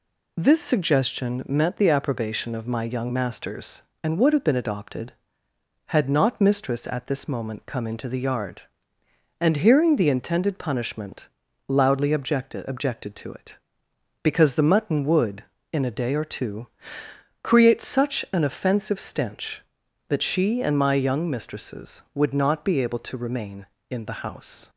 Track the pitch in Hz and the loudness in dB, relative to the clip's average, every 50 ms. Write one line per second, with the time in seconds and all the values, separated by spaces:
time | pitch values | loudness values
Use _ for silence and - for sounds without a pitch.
0 | _ _ _ _ _ _ _ - 165 247 311 320 - - 262 202 170 - 147 135 | _ _ _ _ _ _ _ 0 4 4 4 4 4 0 0 0 2 2 2 2
1 | 131 - - - 131 120 120 127 - - 139 147 151 175 - - 208 175 147 139 | 2 0 -4 -4 -4 -4 -4 -6 -4 -2 0 2 2 0 2 2 2 4 4 2
2 | - - 127 - 113 107 110 - - 120 113 113 110 120 123 117 113 117 117 120 | 0 -2 -2 -2 -4 -4 -4 -6 -6 -4 -6 -6 -4 -4 -4 -2 -2 -2 -4 -4
3 | 117 123 123 127 127 123 113 - - 95 107 107 - - - - _ _ _ _ | -4 -4 -2 -2 -2 -4 -4 -6 -8 -8 -8 -8 -10 -10 -12 -12 _ _ _ _
4 | - 156 160 175 233 294 294 294 - 151 131 127 120 110 104 104 104 - - 110 | -4 -4 0 2 2 2 2 2 2 2 0 0 -2 -2 -6 -6 -8 -10 -10 -10
5 | 113 123 _ _ _ _ _ _ _ _ _ _ _ _ _ _ _ - - 151 | -10 -10 _ _ _ _ _ _ _ _ _ _ _ _ _ _ _ 0 0 2
6 | 139 135 139 147 170 240 - - 202 196 202 - - - 120 - - - - 123 | 2 4 2 4 4 2 2 4 2 4 4 2 -2 -4 -4 -4 -4 -6 -6 -8
7 | _ - 139 - - - 135 117 113 110 110 - _ - - 131 117 113 113 110 | _ -4 -4 -4 -2 -4 -4 -4 -4 -6 -8 -8 _ -6 -4 -4 -2 -2 -4 -4
8 | - 120 123 127 123 135 131 120 104 98 98 - - _ _ _ _ _ _ _ | -6 -6 -4 -2 -2 -2 -2 -2 -4 -6 -8 -14 -20 _ _ _ _ _ _ _
9 | _ _ _ _ _ _ _ _ 170 165 160 143 147 214 262 294 339 330 311 214 | _ _ _ _ _ _ _ _ 2 2 2 6 6 6 6 8 6 4 4 4
10 | 185 147 131 127 - - 170 175 185 202 185 _ - 156 135 123 113 - - - | 4 4 2 2 0 -2 -2 0 0 -2 -4 _ -4 -2 -2 -2 -2 -4 -6 -8
11 | 101 98 95 - - _ _ _ _ _ _ _ _ - 135 139 131 135 139 135 | -8 -8 -10 -14 -20 _ _ _ _ _ _ _ _ 0 2 4 4 4 4 2
12 | 143 143 151 143 135 - 151 131 131 _ - 101 - - 135 120 - 131 113 _ | 2 0 0 -2 0 -2 -2 -2 -4 _ -10 -8 -6 -6 -6 -2 -2 -4 -4 _
13 | - 107 - - - 104 - - _ - - _ _ _ _ _ _ _ _ _ | -10 -12 -12 -10 -12 -12 -12 -12 _ -20 -20 _ _ _ _ _ _ _ _ _
14 | _ _ _ _ _ 156 - - 160 143 127 - 143 151 185 220 - _ 165 147 | _ _ _ _ _ -2 4 6 4 4 6 2 4 4 4 2 2 _ -2 0
15 | 139 143 165 160 123 104 101 101 - _ _ _ _ _ - 151 135 127 110 - | 2 2 2 2 2 2 -2 -10 -16 _ _ _ _ _ -4 -2 -2 -2 -2 -2
16 | 123 120 139 151 156 _ - - 131 110 101 107 120 _ _ _ - - - - | -2 -2 -2 -2 -4 _ -6 -4 -4 -4 -4 -6 -10 _ _ _ -20 -18 -16 -16
17 | - - - - _ _ _ _ - - 233 233 233 226 226 - - - - 254 | -16 -18 -20 -20 _ _ _ _ 0 4 6 8 8 8 6 4 0 0 2 2
18 | 285 285 - - - _ - 175 151 139 - - - 185 196 208 - - 202 - | 2 2 -2 -6 -6 _ 0 0 0 0 -2 0 0 2 2 2 2 0 -2 -2
19 | 180 - - - 127 104 107 - - - - - _ _ _ _ _ _ _ _ | -2 -2 0 -2 -2 -2 -4 -10 -10 -10 -10 -14 _ _ _ _ _ _ _ _
20 | _ _ 143 139 - - - 185 185 208 233 247 - 156 147 143 139 139 139 139 | _ _ -4 -2 -2 -2 0 0 0 0 0 0 0 0 2 2 2 2 2 2
21 | 131 131 131 147 170 175 135 113 - - - 107 - - - - - - - - | 2 0 0 0 -2 -2 -4 -4 -6 -8 -8 -8 -8 -10 -10 -12 -14 -12 -14 -16
22 | _ _ _ 143 147 131 127 143 139 139 156 - _ 202 175 139 123 113 123 117 | _ _ _ 0 0 0 2 0 2 2 0 0 _ 0 0 0 0 0 -4 -6
23 | - - - 117 120 117 123 123 107 101 98 98 95 _ _ _ _ _ 127 117 | -6 -8 -8 -6 -4 -4 -4 -4 -6 -6 -10 -14 -14 _ _ _ _ _ -8 -8
24 | 110 107 110 - - 113 - - - - - - - - _ | -6 -8 -10 -8 -8 -10 -10 -8 -10 -10 -8 -8 -10 -12 _